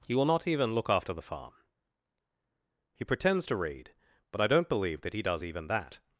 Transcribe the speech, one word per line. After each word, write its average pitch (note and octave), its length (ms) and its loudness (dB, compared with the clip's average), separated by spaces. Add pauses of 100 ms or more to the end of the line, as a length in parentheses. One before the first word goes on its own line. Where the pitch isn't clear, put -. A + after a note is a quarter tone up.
He A#2+ 80 -2
will C3+ 100 4
not D#3+ 220 2
even C#3 260 0
look A2+ 160 0
after F#2+ 240 2
the - 80 -8
farm. - 320 -12 (1400)
He A#2 100 -8
pretends F#3 420 0
to B2+ 100 -2
read, D2+ 380 -6 (380)
but - 80 -4
I G#2+ 80 4
don't E3 200 4
believe F#2+ 340 0
that F2 120 -6
he G#2+ 80 -4
does F2 220 -2
even E2 260 -8
that." F#2+ 320 -4 (200)